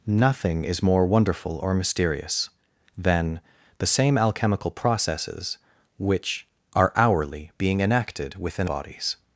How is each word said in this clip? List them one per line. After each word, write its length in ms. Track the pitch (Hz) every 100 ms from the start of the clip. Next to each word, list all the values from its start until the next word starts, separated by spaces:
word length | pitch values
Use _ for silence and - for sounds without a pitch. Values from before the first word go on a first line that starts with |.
Nothing 580 | - 104 127 131 90 82
is 180 | 80 87
more 240 | 95 92
wonderful 520 | 92 110 104 82 85 80
or 120 | 92
mysterious, 760 | 92 90 - 87 71 - - - _ _ _ _ -
than, 420 | 92 87 82 82 _ _ _ _
the 80 |
same 320 | 95 - 139 135
alchemical 540 | 110 - 107 101 85
processes, 880 | - 120 113 - 78 - 82 90 - _ _ _ _
which, 500 | 98 95 - - - _ _
are 180 | 98 92
hourly 560 | - 117 87 73 76 78 _
being 240 | 95 98
enacted 540 | 98 123 - - 69 95
within 280 | 87 -
bodies. 520 | 90 71 73 - - - _